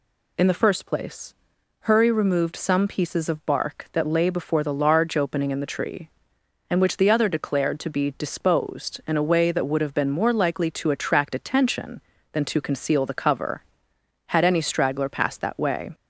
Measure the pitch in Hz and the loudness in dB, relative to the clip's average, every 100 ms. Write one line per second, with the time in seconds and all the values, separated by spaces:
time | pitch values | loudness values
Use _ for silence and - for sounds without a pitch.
0 | _ _ _ - 185 175 214 185 - 135 | _ _ _ 0 2 4 2 2 -4 -6
1 | - - - _ _ _ _ _ - 220 | -6 -12 -20 _ _ _ _ _ 2 4
2 | 233 220 202 180 170 - - 185 202 - | 4 2 2 2 0 -4 0 2 2 -2
3 | 170 170 160 156 - 139 - - - 156 | -2 -2 -2 -4 -2 -2 -2 -8 -6 -4
4 | 151 160 180 175 - 160 151 143 151 160 | 0 0 0 -2 -2 -2 -2 0 2 4
5 | 165 151 143 147 139 139 139 - - - | 2 -2 -2 -2 -2 -4 -6 -6 -6 -8
6 | 160 _ _ _ _ _ _ 180 185 - | -14 _ _ _ _ _ _ 2 2 2
7 | 196 226 214 156 - 143 139 147 160 143 | 2 4 2 -2 -2 0 0 -2 -4 -2
8 | 143 - 147 - 185 165 - 147 - - | -4 -4 -8 -2 2 2 0 -10 -12 -12
9 | - 156 151 170 170 160 143 151 151 143 | -4 -2 2 2 2 0 0 -2 0 0
10 | 139 147 233 226 175 175 165 - 160 139 | 0 0 0 2 0 0 -4 0 -2 -2
11 | - 156 147 - - 262 254 - - - | 2 2 2 -6 0 2 2 -2 -8 -14
12 | _ _ _ 156 143 156 - 135 - 151 | _ _ _ -4 -2 -2 -2 -6 0 0
13 | 135 - 151 139 - - _ _ _ _ | 0 0 0 0 -4 -8 _ _ _ _
14 | _ _ - 170 175 175 156 - 135 135 | _ _ 0 2 4 2 0 0 0 0
15 | 139 - - - - - 147 - - 160 | -4 -2 -2 -2 -6 -2 -2 -2 -6 -12